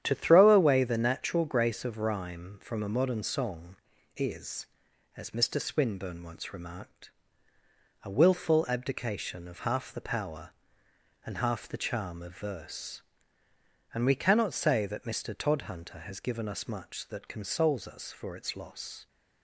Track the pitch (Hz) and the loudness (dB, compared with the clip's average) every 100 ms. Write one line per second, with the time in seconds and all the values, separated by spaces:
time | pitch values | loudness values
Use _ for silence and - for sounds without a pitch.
0 | - 135 - 170 214 208 156 131 123 113 | -2 -2 8 10 12 10 8 6 4 2
1 | 120 135 - 170 156 123 117 113 123 110 | 2 0 0 0 2 2 2 0 -6 -2
2 | 110 104 90 87 90 101 - 110 104 113 | 0 0 -4 -8 -10 -12 -6 -4 0 0
3 | 131 113 - - 120 82 87 95 _ _ | 0 0 -2 -2 -2 -4 -12 -18 _ _
4 | _ - 135 85 82 - - _ _ _ | _ -4 -4 -4 -10 -12 -14 _ _ _
5 | _ - 95 117 117 147 - - 127 95 | _ -14 -8 -2 0 0 0 0 0 0
6 | 92 85 85 82 - 90 87 87 107 _ | -6 -6 -10 -10 -10 -8 -8 -10 -14 _
7 | - _ _ _ _ _ _ _ _ _ | -20 _ _ _ _ _ _ _ _ _
8 | 104 101 180 180 - 156 - 123 127 - | -4 6 6 6 2 2 4 -2 -4 -4
9 | 117 104 - 92 87 87 120 131 - - | -4 -6 -8 -10 -12 -6 -2 -2 -4 -12
10 | - 113 95 78 80 _ _ _ _ _ | -4 -4 -4 -8 -12 _ _ _ _ _
11 | _ _ - 92 120 120 - - - 117 | _ _ -10 -2 -2 -2 -6 -8 -4 -4
12 | 95 85 87 85 104 90 92 - - - | -4 -8 -10 -8 -6 -6 -10 -12 -12 -14
13 | _ _ _ _ _ _ _ _ _ 113 | _ _ _ _ _ _ _ _ _ 0
14 | 123 135 - 220 208 - 156 123 101 104 | 2 2 4 4 2 0 2 2 0 -4
15 | 113 104 - 101 147 135 - 87 85 82 | -6 -6 -6 -2 0 0 -2 -8 -10 -12
16 | 80 95 - 113 107 98 - 104 - - | -12 -6 -6 -4 -4 -6 -6 -8 -8 -14
17 | - 104 - 113 98 - 160 131 - - | -10 -10 -10 -10 -6 0 2 0 -6 -14
18 | - - 98 90 - 95 90 - - - | -14 -10 -10 -8 -10 -10 -14 -12 -14 -14
19 | - _ _ _ | -20 _ _ _